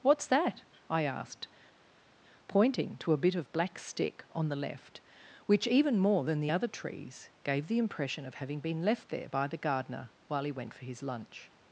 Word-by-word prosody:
"What's 290 +2 +6
that?" 280 +7 +3 0.3
I 160 -1 +2
asked, 140 -3 -4 1.0
pointing 235 +6 +4
to 165 - 0
a 150 - +5
bit 180 +3 +4
of 160 -8 -4
black 170 +2 -1
stick - - -4
on 160 -1 -1
the 145 - -2
left; 140 0 -7 0.5
which, 205 +3 +5
even 260 +1 +5
more 195 -1 +4
than 155 -1 +1
the 150 0 0
other 175 +9 +2
trees, - - -10
gave 140 +2 0
the 230 - +2
impression 150 - -1
of 130 - -11
having 145 +2 -6
been 160 +2 -3
left 220 +5 +1
there - - -5
by 140 0 0
the 165 - -6
gardener 130 -5 -2 0.2
while 145 -2 -2
he 145 - -2
went 125 -4 -8
for 125 - -15
his 125 0 -10
lunch. 125 -5 -8
160 Hz, 195 wpm, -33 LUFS, 140-205 Hz, 1.0 s, What's